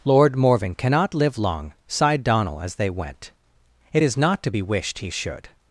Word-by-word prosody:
"Lord 140 0 +6
Morven 125 -8 +3
cannot 145 - +1
live 150 -5 +1
long," 80 -8 -4
sighed 150 -2 +2
Donal 110 -11 0
as 90 0 -8
they 100 -2 -1
went. 90 -7 -10 0.6
"It 155 - +4
is 145 -6 +2
not 160 +8 +2
to 135 - -2
be 110 -5 -3
wished 100 -1 -3
he - - -8
should." - - -7
120 Hz, 190 wpm, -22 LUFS, 95-145 Hz, 0.6 s, Lord